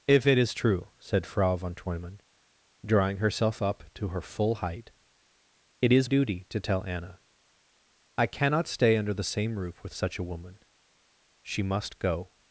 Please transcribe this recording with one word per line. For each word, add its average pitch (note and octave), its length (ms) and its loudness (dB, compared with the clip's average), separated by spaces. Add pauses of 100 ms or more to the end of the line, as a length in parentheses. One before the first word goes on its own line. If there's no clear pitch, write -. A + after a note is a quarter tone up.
"If C3+ 180 4
it C3+ 120 6
is B2 160 2
true," G2 360 0 (100)
said - 260 0
Frau F#2 300 2
von F2 200 -6
Treumann, F2 460 -8 (640)
drawing G2 320 4
herself G#2+ 440 0
up G2+ 220 -2 (100)
to G2+ 160 -6
her F2 120 -4
full G#2+ 340 -2
height, F2+ 360 -8 (880)
"it A#2+ 100 4
is B2+ 180 4
duty A#2+ 460 0
to G#2+ 100 -4
tell F#2+ 240 -2
Anna. F2+ 360 -8 (1000)
I A#2 80 4
cannot D3 420 0
stay A2+ 300 4
under G#2 160 -2
the F#2 100 -4
same A2 340 -2
roof F2+ 240 -8
with - 120 -12
such - 260 -4
a F2+ 40 -2
woman. F2+ 360 -10 (840)
She - 200 -6
must G2 380 -2
go." F2 320 -2 (200)